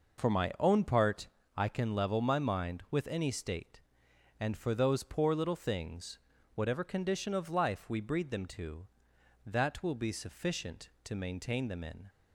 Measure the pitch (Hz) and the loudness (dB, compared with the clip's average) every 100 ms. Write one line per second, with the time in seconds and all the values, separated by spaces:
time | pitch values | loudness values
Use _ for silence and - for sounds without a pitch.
0 | _ - 120 98 90 - 175 208 190 123 | _ 0 2 4 2 2 4 4 4 6
1 | 107 101 - _ _ - 104 - 117 101 | 6 2 -10 _ _ -2 -2 0 0 2
2 | 98 110 120 143 135 95 87 87 - 147 | 2 2 2 2 2 0 0 -4 -2 -2
3 | - 165 151 - - 85 - - _ _ | 0 -2 0 -2 -4 -6 -6 -20 _ _
4 | _ _ _ _ 110 104 123 113 131 135 | _ _ _ _ -4 -2 -2 4 4 4
5 | - - 156 156 160 175 - 95 80 85 | 0 0 2 2 0 -2 -2 -2 -4 -10
6 | - - _ _ _ - 107 135 180 190 | -12 -16 _ _ _ -2 0 0 -2 -2
7 | 185 190 208 196 165 175 143 95 - 113 | 0 -2 0 -2 0 2 2 0 -2 -4
8 | 107 160 156 107 92 - 82 78 92 _ | 0 -2 -2 -4 -6 -6 -8 -8 -14 _
9 | _ _ _ _ - 113 143 - 180 127 | _ _ _ _ -4 0 0 0 -4 0
10 | 113 - - - 175 175 90 - - _ | -2 -2 -10 -4 -2 -2 -8 -10 -18 _
11 | - 95 92 90 - 120 123 87 80 90 | -8 -4 -2 -4 -2 -2 -2 -4 -6 -10
12 | 98 _ _ | -16 _ _